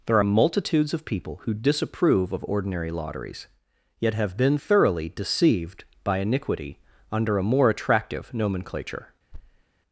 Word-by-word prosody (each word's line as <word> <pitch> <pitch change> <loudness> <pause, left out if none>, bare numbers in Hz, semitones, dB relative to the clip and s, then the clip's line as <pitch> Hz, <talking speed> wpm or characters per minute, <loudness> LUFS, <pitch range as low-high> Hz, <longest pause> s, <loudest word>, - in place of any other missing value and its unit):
There 110 -2 +5
are 100 - +6
multitudes 150 - +2
of 160 -1 -3
people 100 - -7
who 110 - -2
disapprove 135 - +1
of - - -5
ordinary 95 -5 -3
lotteries, 80 -2 -8 0.5
yet 115 -1 +1
have 105 -3 -3
been 135 +3 +4
thoroughly 135 - +3
deceived 95 - 0 0.2
by 95 -1 0
iniquity 95 - -3 0.3
under 110 -2 +1
a 95 +2 -1
more 130 0 +5
attractive 110 +1 -1
nomenclature. 100 -5 -5
105 Hz, 135 wpm, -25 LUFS, 95-130 Hz, 0.5 s, are